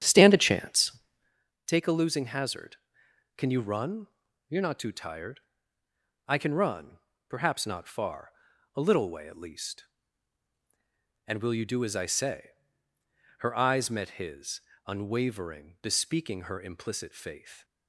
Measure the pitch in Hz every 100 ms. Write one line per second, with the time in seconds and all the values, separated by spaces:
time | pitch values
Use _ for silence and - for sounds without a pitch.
0 | - - 196 202 - 95 - - - -
1 | _ _ _ _ _ _ - 165 170 165
2 | 165 156 120 139 135 - - - _ _
3 | _ _ _ - 135 127 104 104 135 220
4 | 202 _ _ _ _ 170 180 139 117 -
5 | 85 80 90 139 _ _ _ _ _ _
6 | _ _ - 139 151 147 190 87 73 -
7 | _ _ _ - 160 - 110 90 - -
8 | 101 73 - _ _ _ _ - 160 180
9 | 95 80 76 85 85 73 - - - _
10 | _ _ _ _ _ _ _ _ _ _
11 | _ _ - 107 117 113 107 123 113 98
12 | 90 - 135 - - _ _ _ _ _
13 | _ _ _ _ 120 120 131 131 120 110
14 | 95 - 87 69 71 - _ _ - 98
15 | 101 120 127 101 85 76 76 85 110 -
16 | - 165 160 95 87 92 95 85 - 104
17 | - - 90 73 - - _ _